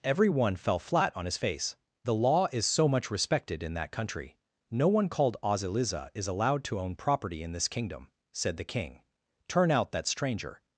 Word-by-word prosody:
Every 200 +11 +4
one 125 - +2
fell 90 - 0
flat - - +2
on 90 - -6
his 90 -1 -1
face. - - -2 0.3
The 120 - +1
law 130 +12 +4
is 115 -5 0
so 160 +8 +5
much 130 -3 0
respected 100 - 0
in 80 0 -6
that 80 -2 -5
country. 110 -2 -7 0.3
'No 130 +8 +3
one 205 0 +4
called 135 - +1
Ozyliza 105 +1 -1
is 105 -2 -5
allowed 135 +9 +1
to 110 -7 -3
own 90 -1 -5
property 100 - -1
in 85 - -8
this 85 0 +1
kingdom,' 115 -4 -7 0.2
said - - -2
the - - -6
King. 60 - -6 0.4
'Turn 175 -2 +4
out 120 - +2
that - - -4
stranger.' - - -2
115 Hz, 195 wpm, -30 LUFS, 95-140 Hz, 0.4 s, so